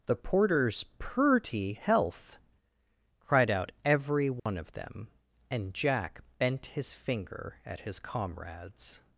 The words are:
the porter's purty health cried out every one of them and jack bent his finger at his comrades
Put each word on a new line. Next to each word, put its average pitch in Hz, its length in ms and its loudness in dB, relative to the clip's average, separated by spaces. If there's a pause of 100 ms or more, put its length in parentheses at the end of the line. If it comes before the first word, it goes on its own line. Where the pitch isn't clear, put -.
the 123 80 2
porter's 170 680 2 (140)
purty 220 760 2
health - 640 0 (840)
cried 127 300 4
out 95 220 0 (100)
every 143 460 2
one 117 280 -4
of 80 140 -8
them - 380 -12 (420)
and 101 220 -4
jack 127 480 -2 (160)
bent 131 300 0
his - 260 -2
finger - 720 -6
at 98 160 -10
his 101 180 -6
comrades 87 1000 -8 (160)